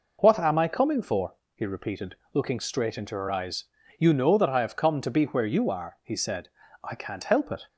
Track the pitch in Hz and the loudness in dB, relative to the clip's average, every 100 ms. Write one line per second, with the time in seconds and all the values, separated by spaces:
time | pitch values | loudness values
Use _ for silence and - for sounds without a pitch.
0 | _ - 208 214 165 156 165 - 285 285 | _ 4 6 6 2 2 0 0 0 0
1 | - 104 87 _ _ _ 104 95 - 98 | -2 -2 -2 _ _ _ -6 -4 -6 -6
2 | 95 - _ 143 - 117 - - 113 110 | -10 -12 _ -2 -2 -4 -4 -2 -2 -4
3 | 101 101 98 98 90 - - _ _ _ | -8 -6 -4 -4 -4 -10 -12 _ _ _
4 | 165 143 131 208 165 131 113 - 156 147 | 4 6 4 4 4 2 -2 0 0 0
5 | 131 139 143 135 107 147 247 95 85 _ | 0 0 0 0 0 0 0 -4 -8 _
6 | - 104 - 92 - _ - - - - | -8 -6 -4 -6 -10 _ -20 -18 -14 -12
7 | - 180 - 247 - - - | -10 -10 0 0 0 -8 -10